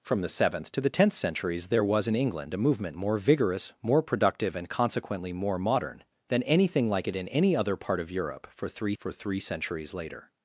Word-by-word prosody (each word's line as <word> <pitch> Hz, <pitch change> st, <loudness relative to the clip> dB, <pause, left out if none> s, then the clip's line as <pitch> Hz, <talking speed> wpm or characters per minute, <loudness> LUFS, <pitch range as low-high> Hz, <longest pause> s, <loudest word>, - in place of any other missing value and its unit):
From -, -, -1 dB
the -, -, -3 dB
seventh -, -, +3 dB
to 135 Hz, -, -2 dB
the 140 Hz, -, +2 dB
tenth 200 Hz, +6 st, +4 dB
centuries 85 Hz, -, +1 dB
there 115 Hz, 0 st, +2 dB
was 105 Hz, +1 st, +3 dB
in 110 Hz, -, +1 dB
England 95 Hz, -, -3 dB
a 100 Hz, -, -3 dB
movement 105 Hz, -, 0 dB
more 105 Hz, +4 st, -1 dB
vigorous, 100 Hz, -6 st, +2 dB
more -, -, +4 dB
productive -, -, 0 dB
and 85 Hz, -1 st, -7 dB
consequently 100 Hz, -5 st, -2 dB
more 95 Hz, +1 st, -3 dB
modern, 95 Hz, -, -2 dB, 0.2 s
than 120 Hz, -, +1 dB
anything 155 Hz, -, +3 dB
like 95 Hz, -3 st, -2 dB
it -, -, -3 dB
in 95 Hz, -1 st, -5 dB
any 170 Hz, -, +3 dB
other 100 Hz, -9 st, 0 dB
part 90 Hz, -, -3 dB
of 85 Hz, 0 st, -7 dB
Europe 95 Hz, 0 st, -6 dB
for -, -, -8 dB
three 105 Hz, -1 st, -4 dB
for -, -, -8 dB
three 95 Hz, -2 st, -6 dB
centuries 80 Hz, -5 st, -1 dB
later. 85 Hz, -4 st, -10 dB
100 Hz, 215 wpm, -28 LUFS, 90-125 Hz, 0.2 s, tenth